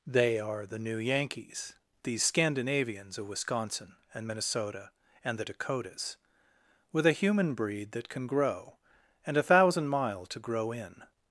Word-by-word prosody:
They 120 -5 +4
are 105 -1 -5
the 110 +3 -9
New 110 0 -4
Yankees, 135 +4 -2 0.3
these 115 -3 0
Scandinavians 130 - +2
of 100 - -8
Wisconsin 110 +1 -4 0.2
and 110 0 -8
Minnesota 110 -1 -3 0.3
and - - -2
the - - -4
Dakotas, - - -5 0.8
with 160 +1 +4
a 165 - +9
human 195 -4 +2
breed 105 -2 -5
that 115 - -6
can 130 -2 -7
grow, 140 +1 0 0.5
and 150 -1 -2
a 150 - +6
thousand 180 -4 +7
mile 120 -10 -1
to - - -8
grow 115 -2 -3
in. 115 -2 -10
120 Hz, 150 wpm, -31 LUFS, 110-140 Hz, 0.8 s, a